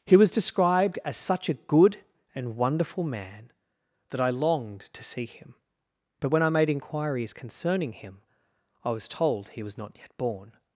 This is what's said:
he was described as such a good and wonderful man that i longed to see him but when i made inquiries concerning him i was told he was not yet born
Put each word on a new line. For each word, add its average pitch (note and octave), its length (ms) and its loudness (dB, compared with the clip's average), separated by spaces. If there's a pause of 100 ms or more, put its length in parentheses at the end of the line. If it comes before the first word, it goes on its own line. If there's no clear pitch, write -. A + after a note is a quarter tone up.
he F#3+ 120 8
was G3+ 140 8
described F3+ 720 0
as C#3 120 -4
such - 320 -2
a E3 40 -2
good E3+ 440 4 (360)
and B2 240 -8
wonderful D#3 460 0
man G#2+ 480 -8 (580)
that B2+ 120 -4
i B2+ 80 2
longed B2+ 520 -2 (120)
to - 100 -12
see - 220 -6
him - 300 -20 (640)
but C3+ 120 -2
when D#3+ 120 4
i D#3+ 60 4
made D#3 200 4
inquiries C#3+ 640 -4
concerning E3 600 -4
him F#2+ 280 -18 (600)
i B2 80 -2
was A2+ 160 -6
told B2+ 420 -2
he A2+ 140 -10
was G#2 140 -10
not G#2+ 200 -12
yet - 200 -20
born A2 360 -6 (220)